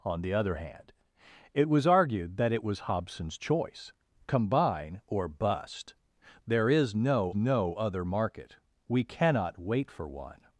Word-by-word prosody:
On 85 - -3
the 95 +2 -4
other 100 -4 +1
hand, 80 -4 -13 0.6
it 145 +2 +3
was 150 -1 +4
argued 115 - +4
that 120 -1 +2
it 115 -1 -1
was 100 -3 -4
Hobson's 85 -2 -5
choice, - - -3 0.3
"combine 95 - +1
or 95 -4 -2
bust," 75 -1 -4 0.5
there 115 +1 +3
is 140 -7 +4
no 115 -5 +2
no 110 -5 +1
other 95 -2 -3
market. 105 +3 -4 0.3
We 125 0 +2
cannot 150 - +1
wait 115 +10 -2
for 80 -2 -10
one. 70 0 -14
105 Hz, 145 wpm, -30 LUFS, 90-125 Hz, 0.6 s, was